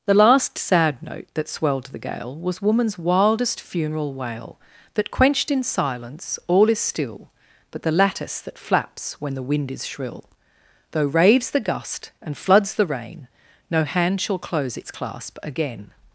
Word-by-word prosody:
The 200 - +6
last 240 +6 +7
sad 160 -7 +2
note - - -10
that 155 -1 -2
swelled 135 -5 -1
the 130 - -11
gale 125 +3 -7
Was 180 +3 -5
woman's 215 +1 +2
wildest 200 +7 +2
funeral 155 -4 -3
wail: 120 -3 -8 0.4
That 210 0 -1
quenched 280 +2 +3
in 265 -2 +2
silence, 130 - -3
all 200 +5 +6
is 225 - +2
still, 120 -10 -3 0.4
But - - -9
the 160 - 0
lattice 195 +2 +1
that - - -12
flaps - - -2
when 145 -2 -4
the 130 - -6
wind 145 0 -2
is - - -6
shrill: - - -8 0.7
Though 150 -2 +1
raves 190 - +5
the 285 - +2
gust, - - -5
and 150 -3 -7
floods 195 +1 +5
the 210 - +3
rain, 140 0 -7 0.5
No 160 -1 +4
hand 175 +5 +1
shall 195 -1 -1
close 145 -9 -3
its - - -10
clasp - - -8
again. 135 -9 -5
165 Hz, 165 wpm, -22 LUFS, 140-200 Hz, 0.7 s, last